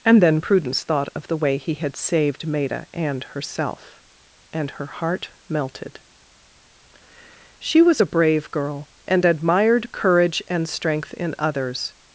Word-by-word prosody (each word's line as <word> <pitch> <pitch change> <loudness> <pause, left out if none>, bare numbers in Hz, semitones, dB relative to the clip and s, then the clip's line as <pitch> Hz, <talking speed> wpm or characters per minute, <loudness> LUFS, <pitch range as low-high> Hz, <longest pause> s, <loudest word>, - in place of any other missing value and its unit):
And 225 -1 +8
then 160 -3 +5
Prudence 160 -8 +1
thought 145 -3 -1
of - - -9
the 165 - -2
way 140 -3 +1
he 155 +3 -4
had 145 -3 -5
saved 155 -1 0
Maida 145 -3 -3
and 145 -7 -4
herself, 140 0 -7 0.5
and 150 -3 -4
her 140 - -9
heart 165 +5 -4 0.2
melted. 145 -4 -6 1.6
She 320 - +5
was 335 -6 +5
a 215 - +5
brave 155 -3 +2
girl, 145 -1 -5 0.2
and 185 -1 +3
admired 185 +8 +3
courage 175 -3 +3
and 170 -2 -2
strength 155 -2 -3
in 170 -4 -4
others. 135 -5 -3
160 Hz, 145 wpm, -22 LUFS, 145-175 Hz, 1.6 s, And